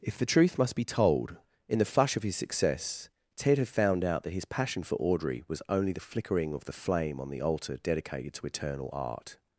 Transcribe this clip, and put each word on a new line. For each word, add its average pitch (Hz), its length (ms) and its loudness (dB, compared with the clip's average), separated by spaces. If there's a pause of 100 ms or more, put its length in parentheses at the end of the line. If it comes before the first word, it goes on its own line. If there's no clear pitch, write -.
If - 160 -6
the 131 80 0
truth 170 320 4
must 127 180 2
be 120 80 -2
told, 85 540 4 (320)
in 117 80 2
the 107 80 4
flush 135 320 4
of 107 60 -2
his 101 120 -2
success - 760 -2 (260)
Ted 143 220 4
had 127 100 0
found 95 360 2
out 87 200 0
that 82 100 -6
his 92 120 -4
passion 127 380 -4
for 85 120 -2
Audrey 78 520 0
was 80 220 -6
only 98 240 2
the - 140 -8
flickering 85 460 -2
of 71 120 -8
the - 80 -10
flame 80 460 -2
on 69 100 -8
the 67 120 -6
altar 73 360 -2
dedicated 76 560 -4
to - 120 -12
eternal 69 480 -6
Art. 62 460 -8 (180)